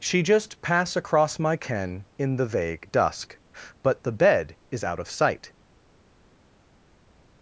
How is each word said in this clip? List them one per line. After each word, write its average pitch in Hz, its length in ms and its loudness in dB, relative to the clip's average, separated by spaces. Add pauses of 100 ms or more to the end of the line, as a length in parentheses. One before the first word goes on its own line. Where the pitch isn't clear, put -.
She 180 200 0
just 208 380 0
pass 175 340 0
across 156 420 2
my 160 200 0
ken 98 480 -6 (120)
in 135 200 -2
the 127 100 0
vague 85 440 -4
dusk; - 480 0 (440)
but - 180 2
the 123 100 -4
bed 110 460 2 (140)
is 107 120 -6
out 87 160 -4
of 85 80 -8
sight. - 460 -2 (1900)